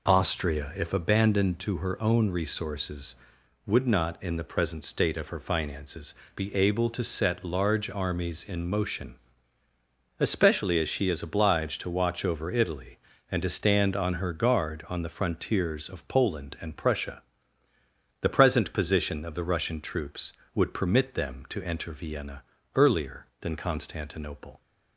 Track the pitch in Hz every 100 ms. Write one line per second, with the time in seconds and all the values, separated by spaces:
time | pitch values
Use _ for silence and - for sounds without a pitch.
0 | - 92 90 - 90 76 73 92 - 95
1 | 85 107 110 101 95 85 - 87 92 92
2 | 110 117 107 87 80 - 80 71 - 73
3 | 69 - - _ _ _ - 110 131 95
4 | 82 85 90 85 76 - 85 80 - -
5 | 85 80 76 80 - 85 76 71 71 -
6 | 73 - - - 98 98 98 104 117 117
7 | 110 - 98 - 90 92 101 107 101 101
8 | 92 87 87 80 - 85 87 104 104 -
9 | 64 58 _ _ _ _ _ _ _ _
10 | _ _ 143 - 196 - 95 85 78 -
11 | 95 82 82 101 104 82 80 - 90 90
12 | 90 85 92 80 82 120 95 71 62 -
13 | _ _ _ 90 90 - 104 101 101 98
14 | 92 85 90 80 120 117 78 78 - 90
15 | 82 - 92 82 - 104 85 78 - -
16 | _ 131 117 78 71 - 82 78 127 -
17 | - - _ _ _ _ _ _ _ _
18 | _ _ 95 - 135 127 98 - 82 92
19 | - 76 82 80 85 85 - 80 - 82
20 | 71 - - - _ 110 90 - 90 113
21 | 123 - 69 67 71 104 87 82 - 78
22 | 80 76 71 69 _ _ _ - 143 87
23 | 67 - - _ 87 78 90 76 - 80
24 | 73 78 76 73 - - _ _ _